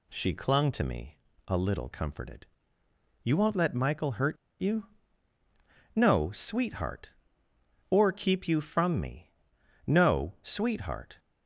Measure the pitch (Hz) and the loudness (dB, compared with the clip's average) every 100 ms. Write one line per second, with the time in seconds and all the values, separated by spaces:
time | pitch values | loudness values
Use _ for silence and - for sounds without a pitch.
0 | _ - 98 82 - 139 147 - 67 60 | _ -4 -4 -2 2 2 2 0 -4 -4
1 | 57 _ _ _ - 90 95 90 62 - | -10 _ _ _ -4 0 0 -2 -6 -6
2 | 78 - 65 55 - _ _ _ _ _ | -6 -6 -12 -12 -20 _ _ _ _ _
3 | _ _ 117 156 214 202 170 120 135 156 | _ _ -2 0 2 2 0 0 -2 0
4 | 147 113 143 - _ _ 185 220 208 _ | -4 0 -2 -4 _ _ -2 -2 -6 _
5 | _ _ _ _ _ _ _ _ _ - | _ _ _ _ _ _ _ _ _ 2
6 | 233 101 78 107 - 214 247 - 71 - | 4 4 2 -4 -4 -2 -4 -4 -6 -6
7 | - _ _ _ _ _ _ _ _ 190 | -16 _ _ _ _ _ _ _ _ 4
8 | 208 190 185 185 180 156 151 - 180 143 | 4 2 0 0 0 -2 0 0 2 0
9 | 65 64 - _ _ _ _ _ - 156 | -2 -10 -20 _ _ _ _ _ 2 4
10 | 170 73 69 - - - 233 220 87 57 | 6 4 -2 -8 -6 -2 -2 -2 -6 -8
11 | - - _ _ | -10 -20 _ _